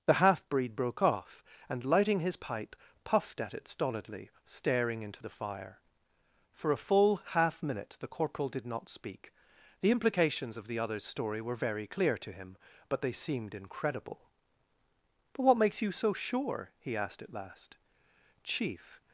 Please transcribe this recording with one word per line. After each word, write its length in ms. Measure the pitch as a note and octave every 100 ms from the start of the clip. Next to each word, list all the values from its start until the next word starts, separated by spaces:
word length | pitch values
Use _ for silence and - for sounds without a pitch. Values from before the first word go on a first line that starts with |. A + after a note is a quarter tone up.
| -
The 60 |
half 340 | C#3+ F#3 F3 _
breed 260 | C#3 B2
broke 260 | A2 B2 -
off, 420 | F#3+ G#2 - - _ - -
and 160 | B2+
lighting 340 | B2+ F3 G#3 G3+
his 160 | E3+
pipe, 400 | - - A2+ - - - _
puffed 360 | - A3 - -
at 140 | G#2
it 140 | - -
stolidly, 640 | - C#3 A2 G2+ G2+ G#2 _
staring 580 | - - D3+ B2 A#2+ A2+
into 200 | G#2+ -
the 80 | G#2+
fire. 480 | - G#2 G2 G2 - _ _ _ _ _ _ _
For 180 | - D#3+
a 60 | C#3+
full 440 | - G3 G#3 G3+ -
half 300 | E3+ E3 -
minute 360 | D3+ G#2+ - -
the 80 | B2+
corporal 400 | - D#3 - C#3
did 180 | C3 A2+
not 240 | A#2 -
speak. 420 | - G#2+ F2 - _ _ _ - _
The 100 | F#3+
implications 680 | A#3 A3 - D#3+ - B2 A2
of 100 | G#2
the 100 | A#2
other's 260 | A2 G#2+
story 360 | - - A2 G#2+
were 160 | A2+ A#2+
very 300 | A#2+ G#2+ G#2
clear 320 | - F3 A2
to 140 | -
him, 260 | F#2+ F#2 F#2+ - - _
but 140 | C3+
they 120 | C3
seemed 400 | - - C3+ G#2+
incredible. 760 | G2+ F#2+ - D3 B2+ - - _ _ _ _ _ _ _ _ _ _ _
"But 100 | -
what 140 | C4 A#3+
makes 240 | G#3+ -
you 100 | G#3+
so 220 | - A3
sure?" 560 | G3 - B3 C4+ A2+ F#2+ _
he 160 | - A2
asked 260 | G2+ -
at 120 | -
last. 420 | G#2+ G2 - - - _ _ _ _ _ _
Chief 600 | - - F#3+ G2 - - _